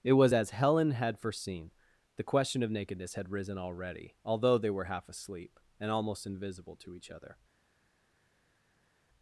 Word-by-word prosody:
It 130 Hz, -, +6 dB
was 135 Hz, -2 st, +9 dB
as 115 Hz, -5 st, +4 dB
Helen 150 Hz, +3 st, +5 dB
had 115 Hz, -5 st, -1 dB
foreseen; 95 Hz, -7 st, -6 dB, 0.4 s
the -, -, -5 dB
question 135 Hz, -2 st, +2 dB
of 115 Hz, -, -1 dB
nakedness 100 Hz, -4 st, -6 dB
had 100 Hz, -1 st, -8 dB
risen 100 Hz, 0 st, -5 dB
already, 90 Hz, -1 st, -9 dB
although 115 Hz, +3 st, +4 dB
they 110 Hz, -2 st, 0 dB
were 95 Hz, -2 st, -3 dB
half 90 Hz, -1 st, -7 dB
asleep, -, -, -12 dB, 0.2 s
and 105 Hz, +1 st, -4 dB
almost 110 Hz, -2 st, -2 dB
invisible 95 Hz, -2 st, -10 dB
to 90 Hz, -, -16 dB
each 90 Hz, -, -16 dB
other. -, -, -17 dB
105 Hz, 155 wpm, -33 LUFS, 95-120 Hz, 0.4 s, was